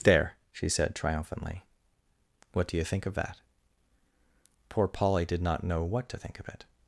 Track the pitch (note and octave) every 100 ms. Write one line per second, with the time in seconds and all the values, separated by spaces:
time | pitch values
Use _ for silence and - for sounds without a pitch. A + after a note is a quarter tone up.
0 | - E2 - - _ - F2 - D#2 -
1 | D#2 D#2 D#2 - D#2 F2 _ _ _ _
2 | _ _ _ _ _ - F2 E2+ D#2+ G2
3 | F#2+ F#2 - - _ _ _ _ _ _
4 | _ _ _ _ _ _ _ - G2 -
5 | G2+ F#2+ F2 F2 F2 E2 F2+ E2+ E2+ A#2
6 | B2+ - - - - - - _